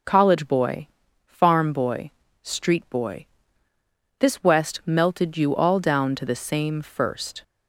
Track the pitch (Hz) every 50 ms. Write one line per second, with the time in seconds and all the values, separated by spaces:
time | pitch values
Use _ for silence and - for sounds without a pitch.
0 | _ - - 190 202 196 175 160 156 - 139 131 123 - - - 156 _ _ _
1 | _ _ _ _ _ _ _ - 180 175 165 160 160 151 143 143 127 123 117 -
2 | - 151 _ _ _ _ _ _ _ - - - - 180 170 165 - _ - 123
3 | 120 104 90 - - _ _ _ _ _ _ _ _ _ _ _ _ _ _ _
4 | _ _ _ _ - 277 - - - 185 160 156 156 - - - _ 175 160 165
5 | 165 180 180 - 185 165 156 160 147 143 139 - 160 175 190 196 175 165 147 139
6 | 135 135 135 - 139 127 123 - - - 147 151 151 151 156 151 147 - - -
7 | 127 95 - - - - - - _ _ _ _ _